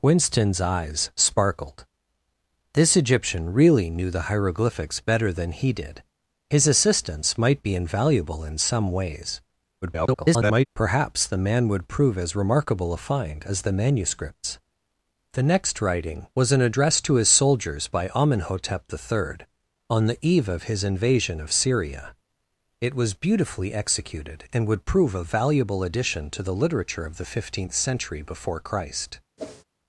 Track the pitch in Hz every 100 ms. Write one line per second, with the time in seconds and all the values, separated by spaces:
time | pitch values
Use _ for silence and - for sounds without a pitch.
0 | 131 170 - - 104 90 87 90 78 76
1 | - - - - 98 - - - - _
2 | _ _ _ _ _ _ _ 143 160 190
3 | 123 123 - 90 82 107 165 139 85 82
4 | 92 85 85 104 98 82 117 - 76 -
5 | - 113 107 87 87 82 135 110 78 -
6 | _ _ _ _ _ 147 147 131 208 -
7 | - 78 - - 117 143 104 92 87 98
8 | 143 127 80 80 78 78 - 117 98 90
9 | 92 76 - - _ _ _ _ 90 -
10 | - 131 123 151 104 113 135 - 107 127
11 | 147 - - 95 95 120 117 98 90 -
12 | 139 92 87 101 98 135 - 101 87 82
13 | - 139 90 76 87 98 107 95 120 135
14 | 87 - 76 - - - _ _ _ _
15 | _ _ _ - 135 190 - - 101 87
16 | 82 78 92 - 120 135 123 120 147 -
17 | - 131 107 - 139 127 85 73 - 90
18 | 92 120 151 117 82 95 - 95 _ -
19 | - 113 90 87 - _ _ _ _ 113
20 | 110 120 156 180 104 85 - 107 101 95
21 | 117 127 - 80 76 - 131 123 78 67
22 | - - _ _ _ _ _ _ 123 135
23 | 113 98 175 220 160 - 95 110 - -
24 | - 80 76 78 - 120 107 107 - 190
25 | 156 92 85 110 131 147 107 98 92 104
26 | 127 - 76 - 95 92 165 139 85 -
27 | 80 80 - 117 - - 90 - - 127
28 | - 76 78 - - 82 - 101 85 -
29 | - - _ _ - - _ _